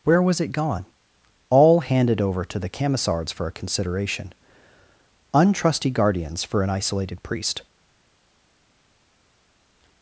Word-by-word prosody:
Where 170 +3 +5
was 180 -1 +2
it 165 - -3
gone? 150 - -3 0.6
All 155 +6 +8
handed 125 -5 +1
over 95 -2 -1
to - - -7
the 90 - -6
Camisards 120 - -2
for - - -6
a - - -7
consideration. 95 0 -4 1.0
Untrusty 165 -3 +3
guardians 90 -8 -1
for 105 -3 -1
an 95 - -2
isolated 95 -1 -3
priest! - - -4
110 Hz, 115 wpm, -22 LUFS, 95-150 Hz, 1.0 s, All